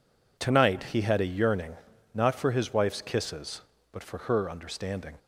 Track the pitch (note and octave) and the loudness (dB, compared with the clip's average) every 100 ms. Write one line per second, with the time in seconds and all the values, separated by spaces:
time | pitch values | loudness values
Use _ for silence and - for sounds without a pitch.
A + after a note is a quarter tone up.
0 | _ _ _ _ - C3+ A#2+ F#2+ - A#2 | _ _ _ _ 4 6 6 2 -2 0
1 | G2+ G#2 F#2 F#2 A2+ G2+ E2 D#2+ - _ | 2 2 2 2 2 2 -4 -12 -20 _
2 | _ G#2+ A#2+ - C#3 B2+ A2 A2 G2+ - | _ 0 2 2 0 0 0 2 2 -2
3 | - A#2 - D2+ D2 - _ _ _ F#2+ | -4 -4 -2 -10 -12 -14 _ _ _ -16
4 | - F2 - A#2 F#2 E2+ - - F#2+ G2 | -12 -10 0 0 0 -8 -12 -8 -6 -6
5 | D2+ D2+ | -8 -16